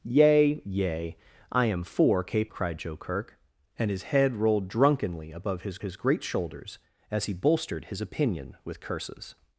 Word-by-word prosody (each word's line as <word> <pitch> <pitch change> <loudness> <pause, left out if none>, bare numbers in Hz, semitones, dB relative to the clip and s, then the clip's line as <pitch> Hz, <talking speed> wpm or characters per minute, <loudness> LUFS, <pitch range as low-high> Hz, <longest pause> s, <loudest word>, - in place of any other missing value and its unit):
"Yea, 150 +3 +6
yea! 85 -4 -3 0.4
I 125 -1 +4
am 90 -5 -1
for 90 +2 +3
Cape," 110 +4 -1
Cried 85 -6 -4
Joe 80 -2 -7
Kirk, - - -6 0.4
and 110 -3 0
his 95 -1 -4
head 135 -4 +3
rolled 105 -3 +2
drunkenly 95 - +2
above 90 +2 -5
his 100 -2 -7
his 100 -4 -7
great - - +1
shoulders - - -5 0.3
as 105 -1 0
he 100 - -3
bolstered 155 - 0
his 105 0 -7
opinion 95 - -2
with - - -9
curses. - - -8
100 Hz, 165 wpm, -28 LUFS, 90-125 Hz, 0.4 s, Yea